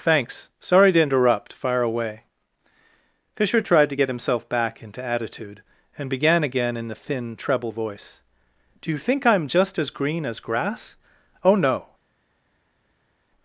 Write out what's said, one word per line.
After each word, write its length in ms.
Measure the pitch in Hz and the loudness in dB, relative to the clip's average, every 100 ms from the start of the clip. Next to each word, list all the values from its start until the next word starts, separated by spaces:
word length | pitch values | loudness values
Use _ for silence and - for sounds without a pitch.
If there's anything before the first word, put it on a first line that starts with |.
"Thanks 460 | - 156 123 - - _ | 2 0 0 -12 -16 _
sorry 320 | - 180 196 | 2 6 6
to 60 | 165 | 4
interrupt. 540 | 147 135 123 104 - | 4 4 4 2 -2
Fire 300 | - 131 123 | -8 -4 0
away." 400 | 120 117 113 110 _ _ _ _ _ _ _ _ _ _ _ | 0 -2 -4 -8 _ _ _ _ _ _ _ _ _ _ _
Fisher 260 | - 208 233 | -4 0 0
tried 260 | 226 165 147 | 4 4 4
to 40 | |
get 140 | 139 131 | 0 -2
himself 420 | 123 - 120 - | -2 -2 -2 -2
back 320 | 120 113 - | -4 -2 -6
into 220 | 110 113 | -14 -10
attitude, 580 | 127 120 110 - 104 104 _ _ _ - | -6 -4 -4 -10 -14 -16 _ _ _ -12
and 120 | 135 | -6
began 360 | 131 151 170 | 0 2 2
again 320 | 147 127 123 117 | 2 0 -2 -2
in 100 | 113 | -8
the 80 | |
thin 400 | 113 - 135 120 | -10 -6 -6 -6
treble 380 | 113 - 127 117 | -8 -2 -2 -2
voice; 480 | 110 110 104 - - _ _ _ _ _ _ | -6 -6 -8 -16 -20 _ _ _ _ _ _
Do 100 | - | -6
you 60 | 151 | -4
think 300 | - 277 240 | -2 2 2
I'm 220 | 202 143 | 2 2
just 280 | 175 190 - | 0 0 -2
as 140 | 143 | -6
green 340 | - 139 165 | -4 -4 -2
as 140 | 139 110 | -4 -6
grass! 560 | - 113 170 226 - - _ _ _ _ | -4 -4 -2 -6 -12 -18 _ _ _ _
Oh 140 | 185 208 | 2 4
no! 320 | 139 107 - _ _ _ _ _ _ _ _ _ _ _ _ _ _ _ | 2 0 -6 _ _ _ _ _ _ _ _ _ _ _ _ _ _ _